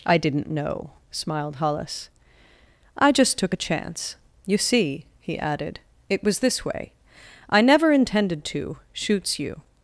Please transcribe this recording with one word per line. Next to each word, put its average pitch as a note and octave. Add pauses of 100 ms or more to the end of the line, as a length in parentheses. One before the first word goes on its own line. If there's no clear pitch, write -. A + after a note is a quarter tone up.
"I E3+
didn't D3
know," - (200)
smiled D3+
Hollis. D3+ (880)
"I C#4+
just -
took F#3
a F3+
chance. - (300)
You G3
see," E3 (160)
he -
added, D3 (300)
"it G3
was G3+
this -
way. - (580)
I G#3
never D4
intended G3+
to - (140)
shoots -
you. - (240)